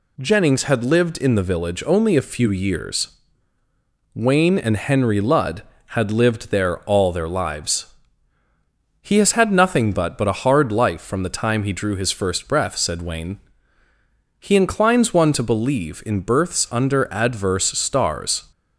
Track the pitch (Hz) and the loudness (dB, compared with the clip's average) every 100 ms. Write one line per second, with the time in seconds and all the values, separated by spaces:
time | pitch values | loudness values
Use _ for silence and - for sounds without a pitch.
0 | _ - 135 214 165 131 - 127 120 170 | _ -12 0 2 4 2 2 0 2 2
1 | 175 160 135 110 92 85 85 87 - 190 | 0 0 2 2 0 -2 -2 -6 0 2
2 | 220 156 - - 117 95 95 80 50 - | 4 2 0 -2 0 0 -2 -4 -4 -6
3 | - _ _ _ _ _ _ _ _ _ | -8 _ _ _ _ _ _ _ _ _
4 | _ 113 117 143 165 190 113 107 - 135 | _ -2 2 4 2 2 0 -2 0 0
5 | 123 101 104 156 80 82 - _ _ - | 2 0 2 0 0 -8 -14 _ _ -4
6 | 104 110 120 117 - 101 90 85 - 101 | -2 2 2 2 -4 0 0 -2 0 2
7 | 95 87 80 92 87 76 73 - - _ | 2 0 -4 -4 -4 -6 -6 -6 -8 _
8 | _ _ _ _ _ _ _ _ _ _ | _ _ _ _ _ _ _ _ _ _
9 | - 202 202 240 226 185 185 147 110 92 | 0 2 4 2 2 4 4 4 2 0
10 | 85 - 101 95 131 139 139 107 117 85 | -4 -2 -2 0 2 2 2 2 0 0
11 | - 95 92 - 113 110 104 90 104 95 | -6 -6 -4 -4 -2 -2 -2 -4 -4 -2
12 | 95 - 95 85 - 147 95 - - 85 | -4 -2 -4 -4 -2 -2 -2 -4 -6 -4
13 | 85 82 82 104 _ _ _ _ _ _ | -6 -8 -8 -12 _ _ _ _ _ _
14 | _ _ _ _ - 202 180 - 220 240 | _ _ _ _ 0 2 2 2 2 4
15 | 226 175 156 143 117 113 120 135 80 - | 4 4 2 2 0 0 0 -2 -6 -10
16 | 107 101 90 127 175 - - 120 131 139 | -4 -4 0 0 0 -4 -4 -2 0 0
17 | - 98 120 117 98 92 - - - 135 | -2 -2 -2 0 -2 0 -2 -4 -2 0
18 | 92 71 50 - - _ _ | 0 -4 -6 -6 -8 _ _